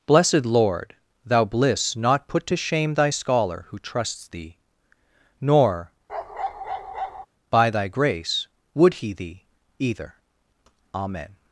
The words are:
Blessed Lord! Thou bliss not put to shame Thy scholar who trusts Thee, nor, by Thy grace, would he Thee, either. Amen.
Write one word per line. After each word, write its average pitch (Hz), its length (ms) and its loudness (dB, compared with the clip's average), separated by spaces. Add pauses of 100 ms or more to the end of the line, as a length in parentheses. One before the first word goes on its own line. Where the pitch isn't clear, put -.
Blessed 156 400 4
Lord! 113 500 0 (280)
Thou 117 220 4
bliss 113 500 0
not 120 320 0
put - 200 -2
to 180 80 0
shame 156 400 -2
Thy 147 160 2
scholar 101 600 -2
who 104 100 -12
trusts - 500 -8
Thee, 82 280 -14 (840)
nor, 123 500 2 (1600)
by 117 200 4
Thy 101 180 -4
grace, 98 600 -2 (260)
would 170 200 6
he 110 180 -8
Thee, 90 320 -12 (340)
either. 107 360 -4 (800)
Amen. 95 440 -8 (140)